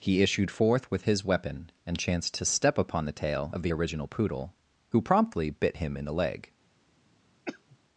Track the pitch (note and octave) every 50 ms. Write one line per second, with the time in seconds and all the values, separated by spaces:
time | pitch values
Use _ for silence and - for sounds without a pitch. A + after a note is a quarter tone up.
0 | - G2+ F#2+ F#2 G2 F#2 - - G2+ F2 - - A2+ A2 A#2+ B2+ - - G2+ F#2
1 | - A2+ G#2 F#2+ G2 F#2+ F#2 E2+ - D2 C#2+ C#2 E2+ E2 _ _ _ F2 F2 E2+
2 | - - F2+ F2 - - - - - - - - - C#3+ C#3+ - F2+ - - E2+
3 | D#2 D2+ D2 - - D2+ D2 C2+ D2 D2+ - F2+ D#2+ E2 E2 D#2 E2+ D#2 E2 D2+
4 | C#2+ - - - A2 F2+ D2 C2+ C2+ - _ _ _ _ _ _ _ _ - A2+
5 | A2 - F#3 G#3 A#2 - - E2+ D#2+ D2+ D2 _ - - - - E2 D2 C#2 C#2
6 | D2 D2 D2+ E2+ F2+ C#2 G1+ - - - _ _ _ _ _ _ _ _ _ _
7 | _ _ _ _ _ _ _ _ _ - - _ _ _ - _ _ _ _